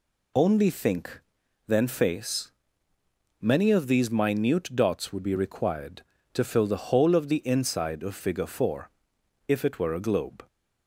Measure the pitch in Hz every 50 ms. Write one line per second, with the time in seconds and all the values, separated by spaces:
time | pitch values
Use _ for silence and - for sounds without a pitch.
0 | _ _ _ _ _ _ _ 127 160 190 214 214 208 185 - - - 113 92 87
1 | - - - - _ _ _ _ _ _ _ _ _ - 110 107 120 127 - -
2 | 123 92 85 92 - - - - - - _ _ _ _ _ _ _ _ _ _
3 | _ _ _ _ _ _ _ _ - 107 127 165 202 220 214 190 143 123 131 127
4 | 127 110 113 110 107 107 104 107 107 120 151 180 - - 127 123 117 95 85 -
5 | - - - 98 92 98 95 92 98 - - - 120 95 80 76 71 76 90 -
6 | _ _ _ _ _ _ _ - 123 - - 120 107 101 104 92 - - - 123
7 | 147 165 175 170 151 143 151 151 _ 123 127 135 127 - - 92 80 80 80 78
8 | 85 101 101 - - 98 85 87 85 - - - 135 98 73 69 - - _ _
9 | _ _ _ _ _ _ _ _ _ - 139 131 - 143 - - 90 80 80 87
10 | 101 113 101 87 69 67 - - - _ _ _ _ _ _ _ _